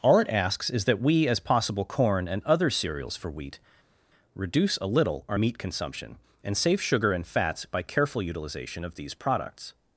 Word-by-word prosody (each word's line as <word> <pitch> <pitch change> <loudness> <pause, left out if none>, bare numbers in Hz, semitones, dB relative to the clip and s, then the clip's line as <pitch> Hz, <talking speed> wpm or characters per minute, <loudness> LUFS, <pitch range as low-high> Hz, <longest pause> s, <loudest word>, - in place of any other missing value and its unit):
All - - +9
it 225 - +3
asks 100 -2 0
is 120 -6 -1
that - - +3
we 155 +4 +4
as 120 -3 +2
possible 110 -4 +1
corn 100 -7 +1
and 95 +4 -4
other 155 0 +4
cereals - - -2
for - - -8
wheat, 70 -2 -11 0.8
reduce 145 - +1
a 95 - -5
little - - +1
our 100 - -2
meat 115 +3 0
consumption 95 - -7 0.3
and 100 0 -3
save 180 - +3
sugar 115 -7 +2
and 90 -2 -3
fats 80 - -1
by - - -3
careful 145 -5 0
utilization 85 -1 -7
of 90 -1 -9
these 70 -3 -10
products. - - -4
105 Hz, 185 wpm, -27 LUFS, 90-140 Hz, 0.8 s, All